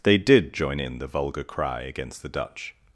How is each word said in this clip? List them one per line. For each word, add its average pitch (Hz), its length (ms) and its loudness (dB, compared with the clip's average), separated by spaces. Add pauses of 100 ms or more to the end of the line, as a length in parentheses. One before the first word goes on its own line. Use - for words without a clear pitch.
They 101 140 6
did 98 360 6
join 71 260 -4
in 64 180 -6
the 65 100 -8
vulgar 71 360 -4
cry 65 380 -6
against 65 420 -12
the 73 60 -12
Dutch. - 460 -8 (200)